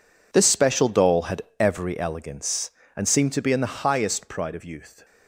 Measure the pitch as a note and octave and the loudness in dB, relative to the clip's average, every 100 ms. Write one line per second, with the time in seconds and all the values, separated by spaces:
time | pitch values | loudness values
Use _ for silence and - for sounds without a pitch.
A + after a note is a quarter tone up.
0 | _ _ _ F#3 G3 - C#3 - B2+ G#2 | _ _ _ 2 2 2 2 4 2 4
1 | F#2 E2+ E2+ F#2+ - _ G#2+ F2+ F2+ F2 | 4 4 0 -8 -8 _ 0 2 -6 -4
2 | E2 D#2+ D2+ C#2+ - - - _ _ - | -4 -6 -10 -10 -6 -6 -8 _ _ -6
3 | G2+ - C#3 C#3 C3 C3 B2 - C#3 C#3 | 0 2 2 0 -2 -2 -2 -2 -2 0
4 | G#2 - - - D#2+ E2 E2+ D#2 - _ | -2 -4 -8 -6 -6 -8 -12 -16 -16 _
5 | _ _ | _ _